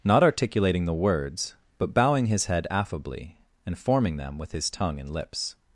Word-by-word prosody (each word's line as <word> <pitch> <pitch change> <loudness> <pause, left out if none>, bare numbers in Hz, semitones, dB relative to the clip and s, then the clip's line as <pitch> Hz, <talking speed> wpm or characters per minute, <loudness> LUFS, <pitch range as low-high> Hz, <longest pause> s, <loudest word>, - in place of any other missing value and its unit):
Not 100 +7 +7
articulating 105 - +3
the 85 - -1
words, 80 -5 -1 0.2
but - - -2
bowing 130 +1 +5
his 105 -4 +2
head 85 -2 -1
affably, 95 -8 -5 0.3
and 90 -2 -6
forming 125 - +1
them 70 +1 -9
with 80 - -10
his - - -1
tongue 70 - -3
and 70 +1 -11
lips. 80 -1 -5
90 Hz, 175 wpm, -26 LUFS, 80-110 Hz, 0.3 s, Not